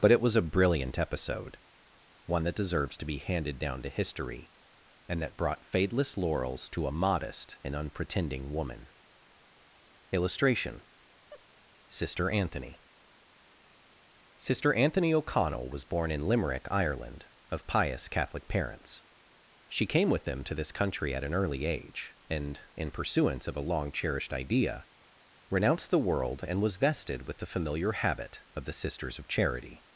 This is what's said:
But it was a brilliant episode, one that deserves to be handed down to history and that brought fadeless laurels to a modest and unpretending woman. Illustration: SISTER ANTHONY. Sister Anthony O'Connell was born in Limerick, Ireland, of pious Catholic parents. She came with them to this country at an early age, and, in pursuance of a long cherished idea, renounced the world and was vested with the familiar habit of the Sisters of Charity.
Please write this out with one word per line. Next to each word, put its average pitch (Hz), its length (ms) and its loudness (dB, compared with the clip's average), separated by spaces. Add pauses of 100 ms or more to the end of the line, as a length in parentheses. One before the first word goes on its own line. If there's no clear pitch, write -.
But 104 100 8
it 117 100 8
was 110 140 4
a 113 60 6
brilliant 82 560 4
episode, - 640 -2 (640)
one 85 180 2
that 85 120 0
deserves 87 420 0
to - 80 -6
be 73 140 -4
handed 76 400 -2
down 65 240 -4
to 69 60 -4
history 62 600 -4 (560)
and 85 140 -2
that 73 160 -6
brought 76 320 -2
fadeless 98 480 0
laurels 67 520 -2
to 80 180 -2
a 67 40 -2
modest 87 720 -2
and 69 120 -6
unpretending 73 760 -4
woman. 65 360 -6 (1200)
Illustration: 90 720 2 (1040)
SISTER - 440 0
ANTHONY. 78 500 -2 (1600)
Sister - 380 2
Anthony 160 400 4
O'Connell 76 560 0
was 71 140 -6
born 82 260 0
in 76 160 0
Limerick, 85 440 2
Ireland, 67 560 -2 (240)
of - 160 -4
pious 76 420 0
Catholic - 400 -4
parents. - 560 -2 (640)
She - 180 -2
came 180 240 2
with 95 140 2
them 67 200 -4
to - 100 -6
this 76 200 -2
country 90 420 -2
at 67 100 -4
an 73 100 -2
early 78 300 0
age, - 500 -6 (160)
and, 73 300 -2 (160)
in 78 140 -4
pursuance 80 580 0
of - 80 -6
a 71 100 -4
long 76 240 0
cherished 71 420 -2
idea, 67 540 0 (640)
renounced 107 400 2
the 175 80 6
world 71 480 2
and 92 160 0
was 107 140 2
vested 69 500 0
with 73 120 -6
the - 80 -6
familiar 80 460 0
habit - 500 -2 (120)
of 69 100 -4
the 76 80 -4
Sisters - 460 -2
of - 100 -12
Charity. 62 560 0 (120)